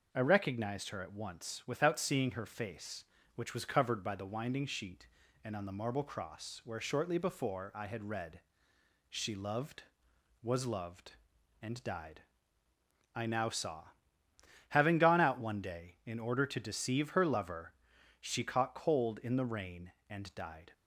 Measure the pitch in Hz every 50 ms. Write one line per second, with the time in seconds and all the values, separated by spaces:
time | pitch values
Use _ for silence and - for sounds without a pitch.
0 | _ _ _ 135 127 139 185 202 - 151 127 117 107 101 101 95 - - 110 98
1 | 92 80 101 101 107 98 87 80 - - - - - - - - 151 151 160 -
2 | - - 147 135 131 127 - 120 107 - - - 117 98 82 - - - - -
3 | - _ _ _ _ _ _ - 117 - - 120 - - - 151 131 113 117 104
4 | 92 104 101 92 98 95 104 110 117 123 127 139 143 139 - - 107 92 90 -
5 | - - _ _ - _ _ _ - 110 107 104 101 98 95 98 110 120 123 147
6 | 139 - - 110 90 78 76 - - - - - _ 120 113 113 - - - 139
7 | 170 175 170 175 175 180 - - 135 107 95 92 95 101 - 104 104 101 120 110
8 | 101 104 107 98 85 80 82 90 _ _ _ _ _ _ _ _ _ _ _ _
9 | _ _ - - - 117 107 95 98 104 107 117 143 156 - - - _ _ _
10 | _ _ _ _ _ _ _ _ - 113 127 127 127 123 113 95 87 87 92 -
11 | _ - - - _ _ _ _ _ _ _ _ - 107 120 120 - 117 95 82
12 | 80 78 78 - - _ _ _ _ _ _ _ _ _ _ _ _ _ _ _
13 | _ _ _ 120 117 113 113 113 113 113 - - - 95 80 80 - - - _
14 | _ _ _ _ _ _ _ - - - - - - _ - 147 147 160 170 160
15 | 165 165 170 175 165 139 127 127 117 110 104 101 95 95 87 85 85 90 - _
16 | _ 117 113 117 110 117 123 127 139 139 - 127 104 110 101 - - - 127 139
17 | 151 147 - 185 185 165 123 104 95 85 87 82 82 - _ _ _ _ _ _
18 | - _ _ _ - - - 127 117 - - 127 131 131 - - - 170 156 131
19 | 120 113 107 - - 120 123 131 131 120 113 107 95 92 87 87 87 90 _ _
20 | _ _ 104 98 98 92 _ - 92 82 80 80 82 - - _ _